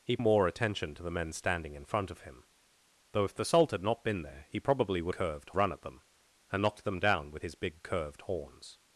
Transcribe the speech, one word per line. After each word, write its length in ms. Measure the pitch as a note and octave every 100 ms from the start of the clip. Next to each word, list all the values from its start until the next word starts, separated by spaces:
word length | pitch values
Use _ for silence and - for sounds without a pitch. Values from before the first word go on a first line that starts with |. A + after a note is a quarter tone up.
He 140 | - B2
more 300 | A2+ G#2+ F2+
attention 480 | - A2+ G2+ E2+
to 80 | D2
the 80 | F2
men 220 | F2 E2
standing 420 | - G2+ F2 D#2
in 100 | D2
front 260 | C#2 A2 F#2
of 120 | E2+
him, 220 | - B1+ _ _ _ _ _ _ _
though 120 | G#2+
if 100 | G2
the 100 | -
salt 280 | A2 E3+ D#3+
had 100 | G2
not 220 | G2 A2+
been 180 | A2+ G2
there 240 | C#2+ C#2 -
he 120 | G#2+
probably 420 | - C3+ G2+ F2+
would 120 | E2+
curved 400 | - F2+ D2 - F#2
run 160 | G2+
at 100 | D#2
them, 200 | - B1+ _ _ _ _ _
and 100 | G2
knocked 220 | G#2 -
them 160 | - F2+
down 300 | G2+ F2+ D2
with 140 | D2+
his 140 | F2
big 280 | - F#2 -
curved 400 | - F#2 D2+ -
horns. 560 | - F2 C#2 - - - _